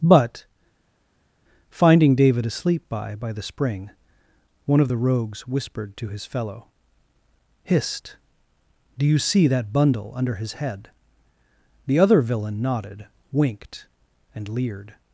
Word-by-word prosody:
But, 160 Hz, -9 st, +5 dB, 1.3 s
finding 160 Hz, -5 st, +7 dB
David 130 Hz, -3 st, +4 dB
asleep 170 Hz, -, -2 dB
by 105 Hz, -1 st, -7 dB
by 115 Hz, +1 st, -7 dB
the 105 Hz, -, -9 dB
spring, 105 Hz, -3 st, -5 dB, 0.8 s
one 145 Hz, +1 st, +5 dB
of 135 Hz, -4 st, +2 dB
the 125 Hz, -, -1 dB
rogues 120 Hz, -3 st, -2 dB
whispered 115 Hz, -6 st, -6 dB
to 115 Hz, -4 st, -9 dB
his 100 Hz, 0 st, -10 dB
fellow: 115 Hz, -6 st, -8 dB, 1.0 s
"Hist! -, -, -2 dB, 0.8 s
Do 140 Hz, -, +1 dB
you 150 Hz, +1 st, +4 dB
see 175 Hz, +4 st, +4 dB
that 125 Hz, -6 st, -1 dB
bundle 125 Hz, -6 st, +1 dB
under 125 Hz, -2 st, -2 dB
his 110 Hz, +2 st, -8 dB
head?" 115 Hz, -7 st, -8 dB, 1.0 s
The 140 Hz, +4 st, +2 dB
other 200 Hz, +3 st, +7 dB
villain 110 Hz, -4 st, -3 dB
nodded, 105 Hz, -5 st, -5 dB, 0.3 s
winked 135 Hz, -7 st, -3 dB, 0.5 s
and 105 Hz, -1 st, -10 dB
leered. 105 Hz, -3 st, -6 dB
120 Hz, 125 wpm, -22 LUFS, 105-140 Hz, 1.3 s, finding